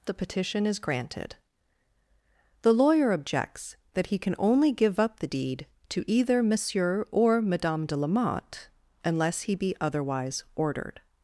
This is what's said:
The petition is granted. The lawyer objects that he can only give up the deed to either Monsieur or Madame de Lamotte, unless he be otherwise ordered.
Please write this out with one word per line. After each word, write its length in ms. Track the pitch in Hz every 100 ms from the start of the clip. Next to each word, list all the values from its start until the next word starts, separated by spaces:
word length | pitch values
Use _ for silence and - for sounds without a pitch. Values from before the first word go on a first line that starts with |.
The 80 | -
petition 520 | 190 185 190 185 208
is 140 | 214 202
granted. 560 | - 127 127 - - - _ _ _ _ _ _ _ _ _ _ _ _
The 100 | 226
lawyer 380 | 226 285 320 262
objects 640 | 180 143 139 - - - - _
that 140 | - 180
he 100 | 196
can 180 | - -
only 340 | 202 262 302
give 280 | 233 220 185
up 200 | 220 -
the 80 |
deed 420 | 147 135 131 131 - _ _
to 160 | 180 -
either 360 | 226 254 247
Monsieur 640 | 220 214 - 196 175 190 -
or 300 | - 226 226
Madame 460 | 214 180 165 160 156
de 100 | 143
Lamotte, 720 | 147 214 220 - _ - - _ _ _
unless 380 | 165 165 165 -
he 120 | -
be 200 | 190 190 -
otherwise 640 | 156 147 139 135 131 - - -
ordered. 440 | 156 135 - - _ _